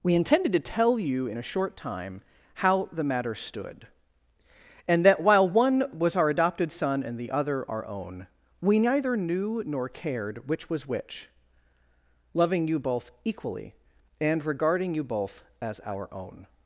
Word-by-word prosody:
We 175 -1 +4
intended 305 - +4
to 355 - +5
tell 230 -2 +2
you 130 - -2
in 115 - -6
a 120 - -7
short 190 +6 -3
time 95 +2 -8 0.3
how 190 0 +3
the 160 -1 -3
matter 125 -5 -2
stood, - - -9 1.0
and 170 +1 +4
that 195 0 +8
while 200 -2 +7
one 260 +7 +4
was 170 +2 +1
our 165 -4 +4
adopted 170 +1 +1
son 140 -5 -1
and 120 -1 -7
the 120 -1 -8
other 145 -2 -2
our 110 0 -5
own, 95 -3 -10 0.3
we 205 +4 +5
neither 255 +2 +2
knew 200 +4 -2
nor 135 -3 -4
cared 120 -5 -6
which 160 +2 -4
was 155 -4 -4
which, 130 - -7 1.0
loving 170 -1 +2
you 160 0 0
both 125 -2 -4
equally 220 -2 -6 0.4
and 155 0 +1
regarding 160 +4 0
you 155 -1 -2
both 105 -7 -5 0.2
as 110 -2 -6
our 100 -1 -7
own. 95 -1 -13
160 Hz, 160 wpm, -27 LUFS, 120-190 Hz, 1.0 s, that